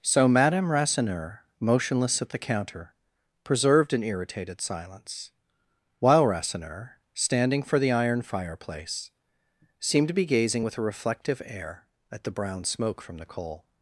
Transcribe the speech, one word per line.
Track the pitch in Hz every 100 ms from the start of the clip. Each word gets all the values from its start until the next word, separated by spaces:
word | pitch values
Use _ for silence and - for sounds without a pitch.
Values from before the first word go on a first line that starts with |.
So | - 143 127
Madame | 123 147 180 180
Rasseneur, | 147 147 - 113 87 80 104 _ _
motionless | 113 123 - 127 123 -
at | 120
the | 113
counter, | - 107 98 87 85 _ _ _ _ _
preserved | - 127 135 151 147
an | 123
irritated | 110 95 90 - 92 92
silence; | - 90 90 95 - - - _ _ _ _ _ _ _
while | 123 156 131
Rasseneur, | 85 - 90 78 82 120 - _
standing | - - 123 127 139
for | 139 147
the | 135
iron | 120 120 120
fireplace, | 117 98 90 82 - 80 80 - - _ _ _ _ _ _ _
seemed | - 147 151
to |
be | 180
gazing | 175 123 113 120
with | 113 -
a |
reflective | 110 - 117 117 - 135
air | - 104 80 87 _ _ _
at | -
the | -
brown | 98 101 95
smoke | 90 - 113 -
from | - 85
the | 82
coal. | - 82 80 _ _